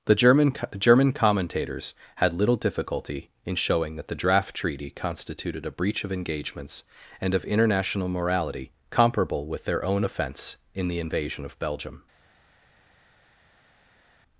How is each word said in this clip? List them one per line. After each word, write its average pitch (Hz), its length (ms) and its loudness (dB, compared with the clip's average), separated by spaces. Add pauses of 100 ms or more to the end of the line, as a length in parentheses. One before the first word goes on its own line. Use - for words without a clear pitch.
The 107 100 6
German 131 380 6 (260)
German 127 340 6
commentators 85 800 0 (220)
had 92 180 2
little 107 220 4
difficulty 73 760 -4 (160)
in 92 100 -4
showing 80 420 0
that 80 100 -10
the 78 120 -6
draft 95 360 2
Treaty 73 340 -6
constituted 80 760 -8
a 78 80 -6
breach 95 320 -2
of 95 80 -6
engagements 78 720 -6 (360)
and 92 140 0
of 92 100 0
international 101 640 0
morality 87 640 -2 (180)
comparable 95 560 2
with 78 200 -6
their 87 200 -2
own 98 180 0
offense - 540 -4 (160)
in 92 140 -2
the 87 120 -2
invasion 80 460 -4
of - 140 -14
Belgium. 73 420 -6 (2500)